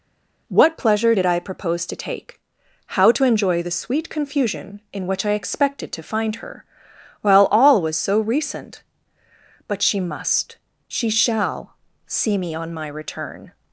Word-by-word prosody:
What 325 0 +5
pleasure 230 0 +3
did 185 -4 +1
I 175 -1 +2
propose 175 -2 -4
to - - -7
take, - - -8 0.6
how - - +7
to 270 - +1
enjoy 200 -8 +2
the 175 - -6
sweet 285 - -2
confusion 275 -9 -3
in 190 -2 -6
which 190 +1 -1
I 210 - 0
expected 280 +7 -2
to 160 - -6
find 220 +2 -2
her, - - -13 0.6
while 200 -1 +6
all 245 -1 +6
was 160 -1 -2
so 200 +8 +1
recent! 255 +8 -3 0.9
But 205 -1 -3
she 200 -1 +3
must, 175 - -1 0.3
she 230 -3 -2
shall, 220 -1 0 0.3
see 210 -3 0
me 175 -4 -4
on 165 +1 -6
my 155 -1 -6
return. 150 +1 -9
205 Hz, 155 wpm, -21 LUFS, 180-230 Hz, 0.9 s, how